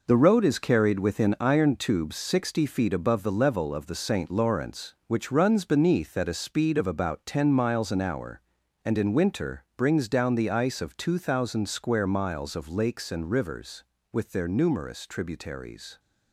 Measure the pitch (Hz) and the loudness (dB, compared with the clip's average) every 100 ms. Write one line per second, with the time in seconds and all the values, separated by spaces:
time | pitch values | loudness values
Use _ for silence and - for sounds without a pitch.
0 | - 120 156 233 196 - - 117 107 98 | 4 6 8 6 2 0 2 4 4 2
1 | 101 98 107 104 120 147 151 120 - 92 | 0 2 0 2 2 4 2 2 0 0
2 | 78 - - 185 - - 143 - 107 90 | -2 -6 -2 -2 -2 -2 -2 0 0 2
3 | 117 113 101 98 139 101 76 73 76 82 | 0 0 -2 0 2 0 -4 -6 -8 -8
4 | - 104 78 92 117 98 62 - - _ | -2 -2 0 0 0 0 -4 -10 -16 _
5 | _ 117 - 135 196 226 180 147 170 123 | _ -4 0 2 4 2 2 4 4 2
6 | 78 - 85 82 - 156 156 156 92 82 | 0 -4 -4 -4 -4 -2 0 0 -2 -2
7 | 85 76 - 143 147 135 120 117 107 98 | -4 -4 -4 0 4 4 2 0 0 -2
8 | 95 69 60 55 _ _ _ _ 110 107 | -2 -4 -8 -16 _ _ _ _ -2 0
9 | 104 120 196 - 71 65 _ - 131 156 | 2 2 0 0 -8 -8 _ -2 2 2
10 | 117 127 123 117 110 110 127 - 80 - | 2 0 2 0 0 0 -2 -4 -8 -6
11 | - 175 - 131 120 113 101 - - 113 | -4 -2 -2 -2 -2 -2 -4 -4 -2 0
12 | 95 98 95 78 73 85 76 90 113 - | 2 0 -2 -4 -6 -8 -6 -2 -2 -4
13 | - 85 82 127 87 60 - - _ _ | -8 -6 -2 -2 -2 -10 -14 -20 _ _
14 | _ 117 - 101 85 104 170 113 65 60 | _ -6 -4 -4 -2 2 2 0 -4 -12
15 | - - 85 78 - 67 60 57 - - | -12 -8 -8 -8 -10 -10 -12 -16 -20 -20
16 | _ _ _ | _ _ _